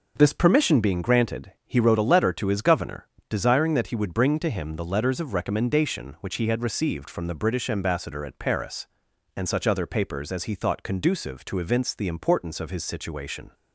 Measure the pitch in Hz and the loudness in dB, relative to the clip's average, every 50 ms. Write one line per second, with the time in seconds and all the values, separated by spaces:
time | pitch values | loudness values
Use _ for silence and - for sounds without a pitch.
0 | _ _ _ - 147 147 - - - 175 202 302 - - 165 123 98 101 90 87 | _ _ _ 4 4 4 6 4 4 6 6 6 4 4 4 4 4 2 2 2
1 | 85 117 123 123 120 - - 64 69 - _ _ _ _ - 123 110 117 113 107 | 2 4 4 4 4 2 -2 -8 -10 -12 _ _ _ _ 0 4 4 6 4 4
2 | 107 117 165 185 135 92 87 - 107 95 101 101 - 170 165 120 87 - 50 - | 4 4 4 4 4 2 0 0 0 0 0 2 4 4 4 4 2 -8 -8 -12
3 | - _ _ - _ _ 113 101 90 120 123 143 160 160 156 131 110 - 120 107 | -16 _ _ -20 _ _ -4 2 4 4 4 4 4 2 2 0 0 0 -2 -2
4 | 107 92 85 110 123 139 147 156 - 165 113 92 76 78 78 78 85 85 92 104 | -2 -2 2 2 2 2 2 0 -2 -2 -2 -2 -4 -4 -4 -6 -4 -2 -2 0
5 | 113 131 131 127 165 135 101 90 - - 104 107 120 123 131 151 156 - - - | 0 0 -2 -2 -4 -2 -2 -2 -2 0 0 0 0 2 2 0 0 0 -4 -8
6 | 60 67 67 _ - 92 - - 113 107 113 113 120 117 - - 156 156 92 69 | -10 -12 -12 _ -8 -8 -4 -2 0 0 0 -2 -2 -4 -2 -2 -2 -2 -2 -4
7 | 71 - - - 87 85 85 73 104 110 117 127 - - 113 101 92 92 90 87 | -8 -10 -8 -6 -4 -4 -4 -2 -2 0 0 0 -2 -2 -2 -2 0 0 -2 -2
8 | - 85 73 73 73 71 - _ - 135 110 71 57 52 - - - _ _ _ | -4 -8 -8 -8 -8 -10 -10 _ -2 -2 -2 -2 -4 -8 -10 -14 -14 _ _ _
9 | _ _ _ _ _ _ _ 98 92 87 - 95 - 113 98 90 87 - - 113 | _ _ _ _ _ _ _ -6 -4 -2 -2 0 0 0 0 0 -2 -2 -2 -4
10 | 101 _ 76 69 73 76 92 90 - - 104 - - 101 85 - _ - 98 92 | -2 _ -4 -8 -6 -6 -6 -6 -4 -6 -6 -4 -2 -4 -4 -4 _ -6 -4 0
11 | 87 165 190 - - 69 65 64 - - - 92 87 85 120 123 127 - - - | 2 0 0 0 -4 -8 -10 -10 -10 -6 -4 -4 0 0 0 0 0 -4 -6 -4
12 | 107 92 82 80 - - 175 - - 82 80 - 85 73 92 87 - - 87 82 | -4 -4 -4 -2 0 0 0 0 0 -8 -8 -8 -8 -6 -6 -8 -6 -6 -8 -8
13 | - 85 76 71 71 67 - - 57 50 _ _ _ _ | -8 -8 -8 -8 -8 -8 -10 -12 -12 -16 _ _ _ _